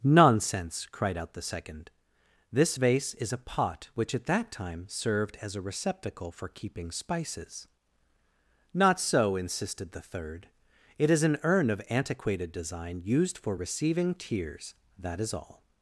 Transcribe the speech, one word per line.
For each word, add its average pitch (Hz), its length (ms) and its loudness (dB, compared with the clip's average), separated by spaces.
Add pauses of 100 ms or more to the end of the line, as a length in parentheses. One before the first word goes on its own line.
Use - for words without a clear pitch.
"'Nonsense!' 117 840 6
cried 98 280 -2
out 82 180 -8
the 87 100 -12
second; 80 480 -10 (600)
'this 151 260 2
vase 127 400 2
is 110 180 -4
a 123 40 -4
pot 101 580 -4
which 113 200 -2
at - 120 -4
that 208 240 0
time 90 360 -8
served 107 540 -2
as 101 140 -8
a 101 60 -4
receptacle 95 720 -6
for - 160 -12
keeping 87 440 -10
spices.' - 760 -8 (1040)
"'Not 185 260 6
so!' 107 360 4
insisted 92 560 -6
the 87 100 -12
third, 82 460 -10 (500)
'it 151 140 4
is 156 120 6
an 156 200 4
urn 170 260 4
of 101 200 0
antiquated 98 640 -2
design 85 520 -8
used 143 340 2
for 101 180 -4
receiving 160 600 -2
tears; - 600 -6 (220)
that 87 220 -6
is 110 140 -4
all.' - 300 -10 (180)